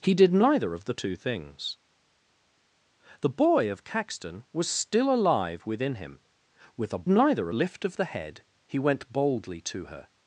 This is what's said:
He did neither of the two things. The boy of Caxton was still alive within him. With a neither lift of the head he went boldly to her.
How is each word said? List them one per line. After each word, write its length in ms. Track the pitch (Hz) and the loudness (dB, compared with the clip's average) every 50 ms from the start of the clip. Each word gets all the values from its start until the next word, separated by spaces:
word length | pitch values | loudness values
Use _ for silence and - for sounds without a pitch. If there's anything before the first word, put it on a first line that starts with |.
He 120 | - 190 190 | 2 2 6
did 180 | 175 190 180 180 | 6 6 6 8
neither 400 | 190 214 269 302 233 123 87 85 | 6 6 6 4 2 0 -2 -4
of 120 | 85 - | -6 -6
the 100 | - 120 | -6 -6
two 200 | - - 98 92 | -4 -4 -6 -6
things. 640 | - - 127 120 92 76 73 73 - - - - _ _ _ _ _ _ _ _ _ _ _ _ _ _ _ _ _ _ _ _ _ _ _ _ _ _ - - _ | -4 -4 -6 -6 -4 -8 -12 -16 -12 -12 -12 -12 _ _ _ _ _ _ _ _ _ _ _ _ _ _ _ _ _ _ _ _ _ _ _ _ _ _ -20 -12 _
The 80 | - 147 | -2 -2
boy 420 | - - 285 330 339 262 120 104 | 2 2 4 4 4 4 2 0
of 120 | 101 95 _ | -2 -6 _
Caxton 600 | - - 226 214 - - - - 85 82 98 - _ | -6 -6 -6 -4 -6 -12 -12 -10 -12 -12 -12 -16 _
was 160 | - 160 165 | -4 -4 -4
still 460 | - - - - _ - 226 262 277 262 | -2 -4 -6 -4 _ 0 2 2 2 2
alive 520 | 240 208 175 143 107 92 85 85 85 - | 2 4 4 2 2 0 -2 -6 -6 -6
within 280 | 110 110 107 127 139 131 | -6 -4 -4 -4 -4 -4
him. 240 | 101 85 69 69 _ _ _ _ _ _ _ _ _ - - _ | -8 -10 -14 -16 _ _ _ _ _ _ _ _ _ -20 -18 _
With 180 | - 113 - - | -6 -6 -4 -4
a 120 | 92 85 180 | -4 2 4
neither 400 | 190 208 262 302 269 151 92 85 | 4 6 6 4 2 0 -2 -2
lift 320 | 101 117 165 180 - - - | -2 -2 -2 -4 -4 -6 -8
of 120 | 185 - | -6 -4
the 80 | - 190 | -4 -6
head 380 | 151 - 95 78 78 73 - _ _ _ _ _ | -4 -4 -10 -10 -10 -14 -18 _ _ _ _ _
he 120 | _ - 139 | _ -6 0
went 340 | 131 147 139 131 - _ | 0 0 0 0 -6 _
boldly 480 | 117 139 139 143 131 110 90 92 90 85 | -4 -2 0 0 -2 -2 -6 -10 -12 -10
to 240 | _ - - 98 82 | _ -10 -10 -10 -10
her. 220 | 69 76 71 - _ _ _ _ | -10 -14 -16 -18 _ _ _ _